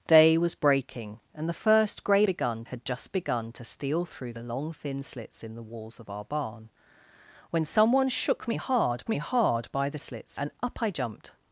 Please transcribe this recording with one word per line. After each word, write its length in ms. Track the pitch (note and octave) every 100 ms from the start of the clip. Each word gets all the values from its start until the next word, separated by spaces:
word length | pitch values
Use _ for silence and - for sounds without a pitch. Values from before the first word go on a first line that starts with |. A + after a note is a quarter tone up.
| -
Day 300 | D#3+ D#3+ D#3+
was 180 | E3+
breaking, 640 | - D3 C#3 - B2+ G#2+ A2 _
and 120 | - D#3+
the 140 | -
first 420 | A3 A3 G#3+ -
grey 220 | - G3+ G3+
begun 380 | F#3 B2+ A2+ A#2
had 140 | A#2+
just 280 | - B2 -
begun 380 | F#3 D3+ B2 A2+
to 120 | -
steal 400 | A#2+ - C#3 D#3+
through 280 | F3 - B2
the 100 | A#2
long 300 | A#2+ B2 D3+
thin 280 | D#3+ C#3+ C#3
slits 420 | C3+ B2+ A2 -
in 120 | A2+
the 80 | A2+
walls 360 | A2 A2+ A2 -
of 100 | A2+
our 160 | G2+
barn, 440 | G#2+ D3+ A#2+ A2 A2+ _ _ _ - - - - -
when 120 | E3
someone 460 | D#3 - A3 C4 C4+
shook 360 | - - -
me 120 | - D3+
hard 480 | - B3+ C3+ A#2+ -
me 120 | -
hard 500 | D3+ B3+ F3 A#2 -
by 180 | C#3 C#3
the 100 | C#3+
slits, 420 | - A#2+ - -
and 140 | D3 _
up 180 | A#3+ -
I 80 | A3
jumped. 420 | E3+ A#2+ G#2 - _ _